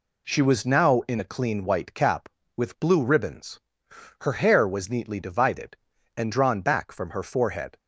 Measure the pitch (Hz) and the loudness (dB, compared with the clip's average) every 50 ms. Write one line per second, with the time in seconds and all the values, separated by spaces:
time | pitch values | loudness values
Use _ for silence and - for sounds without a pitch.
0 | _ _ _ _ _ - - 151 139 135 135 107 - 127 135 151 175 151 131 113 | _ _ _ _ _ -4 0 2 4 4 4 2 2 2 2 4 6 6 4 4
1 | - - 123 110 - _ - - 127 117 107 101 95 92 98 87 - - _ - | 2 -2 -4 -4 -4 _ -6 -4 -2 -2 -2 -2 0 0 0 0 -2 -8 _ 0
2 | 147 120 87 73 _ - _ _ _ _ _ - 120 113 - _ 156 165 185 165 | 0 0 0 -2 _ -16 _ _ _ _ _ -4 -4 -4 -4 _ 2 2 2 2
3 | 123 117 151 143 104 82 67 - - - - _ _ _ _ _ _ _ - - | 4 2 2 0 0 -4 -10 -12 -16 -18 -18 _ _ _ _ _ _ _ -20 -20
4 | - - _ _ - 147 107 95 139 214 214 151 113 95 92 101 95 90 123 120 | -20 -20 _ _ -6 -4 -2 2 2 4 4 4 4 2 0 -4 -4 -4 -4 -6
5 | - - 104 98 87 95 87 117 123 131 90 - - - - _ _ _ _ _ | -4 -4 -8 -6 -6 -4 0 0 2 2 0 -4 -12 -16 -18 _ _ _ _ _
6 | _ _ _ - 113 110 104 127 135 131 113 98 90 139 147 104 - - - - | _ _ _ -6 -6 -2 0 0 0 2 0 0 0 -2 -2 -2 -4 -8 -10 -10
7 | 95 85 - 98 - - - 135 120 104 87 92 67 65 - _ _ | -10 -6 -6 -8 -8 -4 -2 0 0 0 -2 -6 -10 -10 -14 _ _